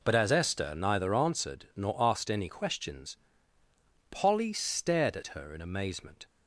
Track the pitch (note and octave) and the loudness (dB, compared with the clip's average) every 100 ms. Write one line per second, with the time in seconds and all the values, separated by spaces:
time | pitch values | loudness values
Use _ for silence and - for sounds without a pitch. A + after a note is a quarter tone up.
0 | - A2+ G#2+ D#3 D#3 - D2 D#2 F#2+ G2+ | 4 4 6 4 2 -2 -4 0 2 2
1 | F#2 A2 D#3+ - - C2+ - - G2+ - | 2 2 2 0 -6 -8 -12 -4 -4 2
2 | A#2 G#2+ - G#2+ F2+ - G3 - - C#2 | 2 2 -2 -2 -4 -4 -6 -4 -8 -10
3 | C2 - _ _ _ _ _ _ _ _ | -14 -16 _ _ _ _ _ _ _ _
4 | _ - F#3+ G#3+ A3+ G#3+ - - - E3+ | _ 2 4 4 0 -2 -4 -2 2 4
5 | C3+ - - D#2+ C#2+ D#2+ E2+ F#2+ G2 F2 | 2 0 -10 -10 -10 -8 -4 -2 -2 -4
6 | - - - _ | -10 -18 -20 _